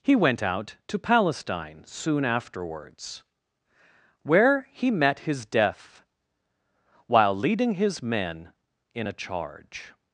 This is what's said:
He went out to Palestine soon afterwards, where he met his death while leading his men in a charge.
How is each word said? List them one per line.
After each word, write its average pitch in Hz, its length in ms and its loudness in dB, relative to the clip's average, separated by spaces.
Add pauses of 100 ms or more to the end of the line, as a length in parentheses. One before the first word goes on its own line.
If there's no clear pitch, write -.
He 277 120 4
went 147 260 2
out 98 360 -4 (100)
to 208 100 -6
Palestine 101 880 -2
soon 147 400 -2
afterwards, 90 960 -6 (1000)
where 247 480 4
he - 180 -2
met 147 380 0
his 139 180 -4
death - 580 0 (1000)
while 104 300 4
leading 202 400 0
his 190 260 -2
men 90 500 -4 (440)
in 110 120 -6
a 101 60 -6
charge. 82 800 -10 (220)